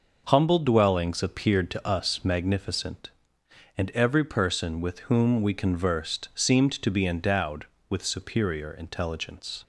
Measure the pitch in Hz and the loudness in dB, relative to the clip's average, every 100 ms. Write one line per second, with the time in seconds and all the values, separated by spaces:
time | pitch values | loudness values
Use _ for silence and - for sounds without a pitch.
0 | _ _ - 135 160 175 139 113 101 92 | _ _ 4 4 6 2 4 6 6 4
1 | 85 85 92 - 110 95 87 - - 92 | 0 -2 -6 0 2 2 0 -6 -2 -2
2 | - - 95 90 90 98 - - 82 - | -2 -4 -2 0 0 -2 -4 -6 -8 -12
3 | - _ _ _ _ - - - 92 120 | -18 _ _ _ _ -20 -14 -6 -4 2
4 | 120 147 151 - 90 - 87 82 87 - | 2 2 0 0 0 0 -4 -4 -6 -6
5 | - 120 117 120 104 101 98 87 92 82 | 0 2 2 2 0 0 -2 0 0 -2
6 | 78 - - - - 127 139 - 113 98 | -4 -10 -10 -4 2 4 2 0 -2 0
7 | 92 85 98 98 78 76 - _ _ 95 | 0 0 0 0 -2 -8 -14 _ _ -6
8 | - - - 113 101 78 76 - 85 - | -4 -8 -4 -2 0 -2 -8 -12 -12 -4
9 | 85 82 - 82 - - | -4 -4 -10 -12 -14 -14